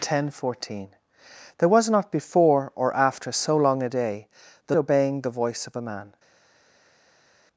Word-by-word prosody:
Ten 145 -1 -1
fourteen): 105 -8 -8 0.6
"There 170 - +4
was 230 +1 +6
not 205 -2 +1
before 150 -2 +3
or 130 0 -1
after 135 -1 0
so 155 +5 0
long 135 -3 +2
a 125 - -3
day, 110 -4 -5 0.4
the - - -1
Obeying 140 -2 +1
the 125 -2 -6
voice 120 -1 -3
of - - -19
a 120 - -7
man." 100 -3 -12
135 Hz, 150 wpm, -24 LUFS, 120-150 Hz, 0.6 s, was